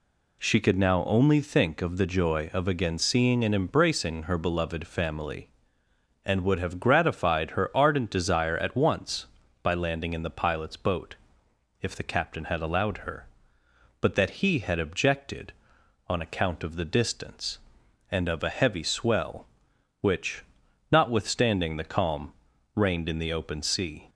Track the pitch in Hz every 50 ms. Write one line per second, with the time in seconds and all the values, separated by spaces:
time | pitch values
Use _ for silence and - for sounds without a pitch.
0 | _ _ _ _ _ _ _ _ - - - 110 - 117 92 95 95 92 92 90
1 | - - 101 113 139 151 151 147 135 - - 156 104 80 78 - 92 85 87 90
2 | 98 82 87 92 87 82 78 78 78 80 - 95 90 98 92 82 92 82 82 82
3 | - - - 123 123 123 123 120 117 107 104 101 92 87 - 143 170 170 151 -
4 | - 85 80 80 80 82 90 85 85 90 85 85 82 78 82 80 80 - - -
5 | 87 80 78 78 76 73 - - - _ _ _ _ _ _ _ _ _ _ _
6 | _ _ _ _ _ - 98 95 90 98 95 85 90 85 87 90 - 117 135 160
7 | 170 156 117 - - 87 80 78 80 - - 98 95 - - 131 143 151 151 143
8 | 120 104 - 95 85 92 87 82 80 80 82 - - 95 - 123 147 160 104 -
9 | - - - - - - _ _ _ _ _ _ _ 90 87 87 87 85 82 82
10 | 82 85 85 82 82 82 - - - 87 82 80 78 78 - - _ 104 92 78
11 | - - - _ _ _ _ _ _ _ _ _ _ _ _ _ - 82 - -
12 | - - - 90 80 - - 82 80 - 87 80 80 80 82 90 104 107 95 -
13 | - - - - - - _ _ _ _ _ _ _ _ _ _ _ _ _ _
14 | - 98 - - 95 90 - - - 196 175 127 98 - 87 82 80 78 87 -
15 | - 135 139 139 - - - - - - - _ _ _ _ _ _ _ _ _
16 | _ - 90 85 80 - - - 104 92 85 - - 82 80 85 85 78 - 120
17 | 117 - - - - - - - - - - - - - _ _ _ _ _ _
18 | _ _ 104 95 90 85 82 76 - 80 - - 135 123 98 85 78 - - -
19 | - 117 113 92 73 - - - - _ _ _ _ _ _ _ _ _ _ _
20 | - 101 90 - - - - - - _ _ _ _ _ _ _ _ _ 151 160
21 | 151 120 120 107 - - - - 123 117 104 95 85 80 80 76 80 - - -
22 | 95 82 76 71 73 73 - _ _ _ _ _ _ _ _ 107 104 95 87 85
23 | 80 82 80 80 80 80 82 82 78 - 78 76 78 - - - 95 82 76 73
24 | - - _